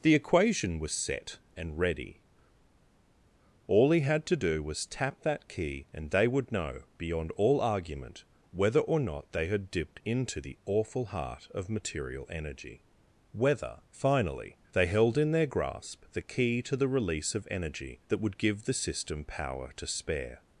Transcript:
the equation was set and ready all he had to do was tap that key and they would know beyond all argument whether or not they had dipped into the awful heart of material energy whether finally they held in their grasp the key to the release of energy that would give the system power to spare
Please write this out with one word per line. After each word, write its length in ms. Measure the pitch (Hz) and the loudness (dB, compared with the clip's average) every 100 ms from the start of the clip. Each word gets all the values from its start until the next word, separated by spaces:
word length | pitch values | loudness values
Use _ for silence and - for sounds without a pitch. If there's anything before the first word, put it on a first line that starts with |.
the 140 | 165 | 6
equation 640 | 151 - 175 226 - 101 80 | 6 6 4 6 2 -2 -2
was 140 | 78 | -4
set 460 | - - 69 - - _ | -4 -4 -6 -8 -16 _
and 220 | - 85 78 | -10 -8 0
ready 460 | 87 73 55 - _ _ _ _ _ _ _ _ _ _ _ _ _ _ - | 0 0 -8 -14 _ _ _ _ _ _ _ _ _ _ _ _ _ _ 4
all 240 | 98 139 | 6 8
he 80 | 165 | 4
had 260 | 139 156 - | 2 0 0
to 80 | |
do 280 | 160 90 78 | 0 2 0
was 240 | 76 73 - | -2 -6 -8
tap 340 | - 135 - | -4 -6 -2
that 260 | 156 147 - | -4 -4 -6
key 400 | - 76 69 - | -6 -4 -6 -10
and 160 | 78 78 | -10 0
they 180 | 92 120 | 2 4
would 240 | 135 120 | 2 -2
know 320 | 104 76 64 - - | -2 -2 -6 -14 -8
beyond 340 | 82 82 82 | -4 -2 -4
all 280 | - 107 143 | 2 4 4
argument 640 | 117 104 87 71 62 - _ _ _ | 2 -2 -4 -10 -10 -16 _ _ _
whether 300 | 87 101 139 | 2 4 4
or 200 | - 160 | 4 0
not 320 | 113 73 - | 0 -4 -4
they 140 | 85 | -2
had 240 | 82 104 95 | 0 -2 -2
dipped 320 | 87 78 - | -4 -4 -6
into 380 | 107 123 123 - | -2 -2 -2 -6
the 160 | 69 65 | -10 -10
awful 400 | - 104 110 135 | 0 0 0 -4
heart 420 | 117 95 65 60 - | -4 -4 -6 -8 -8
of 180 | - 95 | -8 -4
material 560 | 107 - 76 64 65 65 | -4 -4 -6 -6 -8 -8
energy 600 | 85 76 67 64 - _ _ _ _ _ | -8 -8 -10 -14 -18 _ _ _ _ _
whether 520 | 104 131 139 60 57 _ | 0 2 2 -4 -12 _
finally 680 | - 135 139 90 65 53 - _ | -2 2 4 2 -2 -10 -16 _
they 140 | 95 87 | 2 4
held 320 | 104 117 123 | 6 4 4
in 140 | 151 | 2
their 140 | 160 156 | 2 0
grasp 600 | 95 67 - - - - | 0 -2 -4 -12 -16 -8
the 100 | - | -8
key 400 | - - 120 120 | -6 0 2 2
to 120 | - | -2
the 140 | 135 135 | 0 2
release 460 | 135 95 78 - | 2 0 0 -2
of 120 | 107 - | -4 -4
energy 500 | 95 82 - 67 62 _ | -4 -4 -6 -12 -14 _
that 140 | 98 | 0
would 180 | 104 98 | 0 0
give 240 | 107 104 | 0 0
the 120 | 120 | -2
system 500 | 131 - 76 - 76 | -2 -2 -6 -6 -8
power 480 | 76 - 71 65 65 | -6 -8 -6 -6 -10
to 140 | - 73 | -10 -8
spare 560 | - - 76 62 58 _ _ | -8 -4 -4 -6 -12 _ _